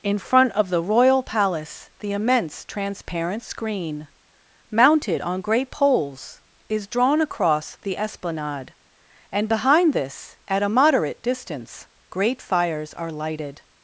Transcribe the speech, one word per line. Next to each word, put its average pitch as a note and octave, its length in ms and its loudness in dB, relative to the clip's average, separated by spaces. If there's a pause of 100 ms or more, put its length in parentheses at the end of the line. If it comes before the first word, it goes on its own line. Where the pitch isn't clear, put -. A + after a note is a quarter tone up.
In G3+ 140 0
front B3+ 360 4
of G3 160 0
the F3 120 2
royal B3 400 4
palace G3 760 -4
the G#3 120 -4
immense G#3 540 0
transparent G3 800 -4
screen, E3+ 640 -6 (640)
mounted A#3 500 4
on F3+ 220 -4
great A#3+ 300 0
poles, E3+ 680 0 (280)
is G#3 180 -4
drawn C4 320 2
across E3+ 640 0
the F#3+ 160 -4
esplanade, D3+ 760 -6 (580)
and G#3 180 -2
behind C4+ 420 4
this, C#3 460 -6 (100)
at G3 160 0
a G3+ 60 0
moderate A#3+ 520 2
distance, - 680 -6 (220)
great G#3 320 -2
fires E3+ 520 -2
are E3 180 -6
lighted. D3+ 500 -6 (220)